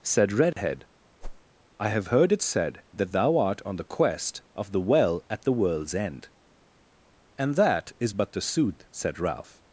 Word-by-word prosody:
Said 100 - +4
Redhead: 155 +10 +1 0.9
"I 105 - -1
have 105 -3 -1
heard 170 - +5
it 210 - +3
said - - -1
that 100 -1 -3
thou 135 +12 +3
art 95 -8 +1
on 100 -1 -6
the 85 - -7
quest - - -1
of 105 -1 -7
the 95 - 0
Well 85 -2 +3
at 110 - -6
the 135 - +2
World's 80 -10 0
End." 90 -10 -5 1.1
"And 140 +1 -1
that 210 - +3
is 120 -3 -1
but 100 - -3
the - - -4
sooth," - - 0
said - - -5
Ralph. - - -5
105 Hz, 175 wpm, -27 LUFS, 95-135 Hz, 1.1 s, heard